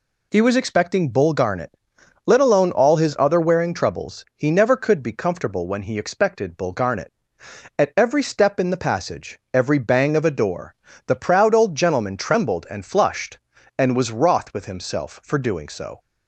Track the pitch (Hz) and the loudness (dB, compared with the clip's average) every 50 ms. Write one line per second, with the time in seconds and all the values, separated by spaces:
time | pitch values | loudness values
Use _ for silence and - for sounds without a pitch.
0 | _ _ _ _ _ _ - 208 226 254 240 254 254 - _ 175 180 - - 190 | _ _ _ _ _ _ 2 2 4 4 2 2 -2 0 _ 0 0 2 0 0
1 | 175 135 104 127 143 160 156 - 131 107 95 90 73 - _ _ _ _ _ _ | 0 2 2 2 2 2 2 2 0 0 0 -6 -8 -12 _ _ _ _ _ _
2 | _ _ _ _ _ - 214 254 285 254 208 190 190 180 - - 131 147 165 156 | _ _ _ _ _ 2 4 4 6 4 4 4 2 2 2 2 4 4 4 2
3 | 160 156 143 - 135 147 165 170 160 165 165 170 170 175 170 - 139 113 87 87 | 0 -2 0 0 0 2 2 2 2 2 2 2 0 -2 -2 0 -2 -2 -2 -4
4 | 85 - - - - _ _ _ - 151 165 190 214 226 262 254 - - 208 151 | -10 -12 -14 -18 -20 _ _ _ -2 0 2 2 4 2 2 0 2 0 0 0
5 | 120 117 107 - - 175 175 - - 117 95 92 85 90 98 101 101 107 110 104 | 0 -10 -10 -4 -4 -4 -4 -2 -6 -4 -4 -4 -4 -4 -6 -6 -6 -6 -6 -6
6 | 104 - - _ 202 - - - 104 90 85 - 95 92 90 - 127 123 120 95 | -8 -8 -2 _ -2 -2 -2 -6 -10 -10 -6 -6 -8 -6 -2 -2 -2 -2 -2 -4
7 | 71 - _ _ _ _ _ _ - - - - - - _ - 190 - _ - | -8 -12 _ _ _ _ _ _ -20 -20 -20 -20 -20 -10 _ 0 0 2 _ 0
8 | 233 233 277 294 262 - - - 202 202 202 - 185 180 180 180 - 143 110 95 | 2 2 0 -4 -4 -4 0 2 2 2 2 -2 -2 -2 -4 -4 -2 -2 -2 -2
9 | - - 85 71 - - - _ _ _ - 127 123 131 151 143 113 104 127 127 | -4 -10 -12 -14 -14 -18 -20 _ _ _ 0 0 2 2 0 0 2 2 2 2
10 | 135 147 151 156 151 165 143 123 113 98 87 76 64 - _ _ _ _ - - | 2 2 0 0 0 -2 -2 0 -2 -2 -2 -8 -12 -16 _ _ _ _ -20 -20
11 | _ - 127 127 - - 175 190 214 226 220 226 226 208 156 127 175 170 156 123 | _ -4 -4 -2 0 2 4 4 4 4 4 4 2 2 0 0 0 2 2 0
12 | 107 98 98 95 - - 151 233 190 - 92 82 - - 104 104 95 - - 196 | -2 -4 -6 -8 -2 -2 0 0 0 -2 -4 -4 -6 -10 -12 -12 -12 -2 0 2
13 | 185 - - - - - - _ _ _ _ _ _ _ _ - 135 127 123 127 | 2 2 0 -6 -12 -12 -16 _ _ _ _ _ _ _ _ 0 0 2 2 0
14 | 127 110 113 110 147 175 160 - - - - 104 - 104 92 90 - - - 87 | -2 -2 -2 0 2 2 2 0 -2 -6 -10 -10 -10 -8 -12 -10 -10 -6 -6 -6
15 | 71 - - - _ - - 147 123 120 98 80 76 69 - - 67 52 53 - | -6 -8 -14 -20 _ -6 -4 -2 -2 -2 -4 -4 -8 -12 -14 -14 -12 -14 -14 -18
16 | _ _ _ _ _ | _ _ _ _ _